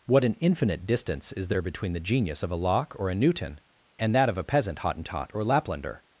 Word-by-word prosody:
What 135 +2 +6
an 120 -3 +3
infinite 140 - +1
distance 120 +2 -1
is 95 -1 -5
there 95 0 0
between 90 +2 -5
the 85 - -3
genius 90 - +1
of 100 - -3
a 90 - -3
Locke 95 - 0
or 95 -2 -2
a 90 - -2
Newton, 105 - +1 0.4
and 110 +1 +1
that 135 -1 +6
of - - -3
a - - -2
peasant, 145 -1 0
Hottentot, - - -4
or 105 - -2
Laplander? 125 - -1
110 Hz, 225 wpm, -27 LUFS, 90-135 Hz, 0.4 s, What